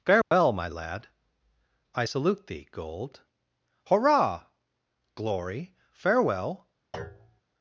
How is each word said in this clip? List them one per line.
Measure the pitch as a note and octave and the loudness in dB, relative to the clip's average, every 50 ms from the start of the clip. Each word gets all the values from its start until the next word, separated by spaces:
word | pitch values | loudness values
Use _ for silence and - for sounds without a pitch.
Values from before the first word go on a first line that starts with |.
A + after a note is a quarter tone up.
| _ | _
"Farewell, | - F#3+ A3+ A3 _ E3 F#3 E3+ C3+ | 4 4 4 4 _ 4 4 4 4
my | G#2+ F#2 F2 | 2 0 -4
lad!" | F2 D#2 E2 D#2+ D#2+ F2 G#2 - _ _ _ _ _ _ _ _ _ _ _ _ _ _ _ _ _ _ | -6 -8 -10 -8 -8 -10 -10 -12 _ _ _ _ _ _ _ _ _ _ _ _ _ _ _ _ _ _
"I | B2+ | -4
salute | A#2 A2+ - C3+ C#3 F3+ G#3 - _ | -4 -2 -2 0 0 0 -2 -2 _
thee, | - F#2 D2+ C#2 _ | -14 -14 -14 -14 _
gold!" | - - E2 D#2 D#2+ F2+ A#2+ C#3+ - - _ _ _ _ _ _ _ _ _ _ _ _ _ | -14 -12 -10 -10 -10 -10 -10 -12 -14 -20 _ _ _ _ _ _ _ _ _ _ _ _ _
"Hurrah!" | - F3+ G#3+ A#3+ D4 D4+ C4+ E3+ G#2+ F2 E2+ - _ _ _ _ _ _ _ _ _ _ _ _ _ _ | 0 2 4 4 4 4 4 2 0 -2 -8 -12 _ _ _ _ _ _ _ _ _ _ _ _ _ _
"Glory!" | - G#2+ A2 G2+ F#2 F2 F2+ G2 C3 F3 - _ _ _ _ | -6 -4 -2 -2 -2 -4 -6 -8 -8 -10 -12 _ _ _ _
"Farewell!" | _ _ - F3 A3 B3+ A3 C3+ G2+ F#2 F#2+ C3 F#3+ - _ _ _ _ _ _ - - - - - - _ _ _ _ _ _ _ _ | _ _ -2 0 2 2 2 0 0 -2 -4 -6 -8 -10 _ _ _ _ _ _ -14 -14 -14 -16 -18 -20 _ _ _ _ _ _ _ _